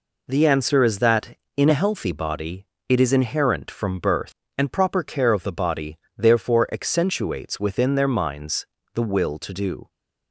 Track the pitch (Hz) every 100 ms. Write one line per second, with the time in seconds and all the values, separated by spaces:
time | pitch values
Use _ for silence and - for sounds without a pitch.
0 | _ _ - 139 151 139 - 143 120 101
1 | 117 113 - - _ - 143 143 202 214
2 | 95 76 78 76 80 92 _ _ _ 123
3 | 123 131 120 151 139 82 - - 98 92
4 | 101 82 - _ _ - 139 - 185 185
5 | - 143 123 104 101 82 87 80 76 78
6 | _ - 113 117 - 117 120 110 - -
7 | 185 - 95 69 - - 101 107 127 139
8 | 139 113 80 73 76 - - _ _ -
9 | 113 98 82 76 - 92 98 78 - _
10 | _ _ _